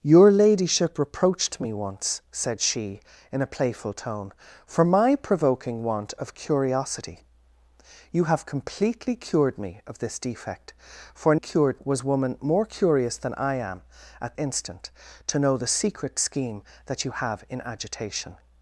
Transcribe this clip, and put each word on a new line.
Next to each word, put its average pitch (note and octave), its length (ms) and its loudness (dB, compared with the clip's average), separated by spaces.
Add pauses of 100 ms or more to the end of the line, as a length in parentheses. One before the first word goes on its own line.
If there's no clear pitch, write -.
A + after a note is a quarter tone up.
"Your F3 280 10
ladyship G3 640 4
reproached - 640 0
me A2+ 160 -6
once," G2 460 -6 (100)
said - 280 -6
she, G#2 420 -4 (300)
in C3+ 120 -2
a - 100 -6
playful A#2 400 -2
tone, G#2 400 -8 (320)
"for - 180 2
my G3+ 320 4
provoking C3 680 0
want G#2+ 300 -4
of - 200 -10
curiosity: C3+ 880 -2 (920)
you F3 120 2
have D#3+ 240 0
completely A3 680 -2
cured D3 440 0
me G2 260 -10
of - 140 -14
this - 180 -6
defect, - 560 -8 (400)
for D#3 240 4
cured D3 480 0
was C3+ 180 -2
woman C3+ 380 0
more E3 240 0
curious C#3+ 540 0
than B2+ 160 -6
I C3+ 220 -2
am, F#2+ 260 -8 (400)
at - 160 -10
instant, B2+ 520 -8 (360)
to D3 140 -2
know C3+ 180 2
the A#2 100 -4
secret - 500 -4
scheme A#2 460 -4 (220)
that - 180 -6
you C3 80 -4
have A2+ 380 -6
in B2+ 100 -8
agitation." G#2+ 800 -10 (240)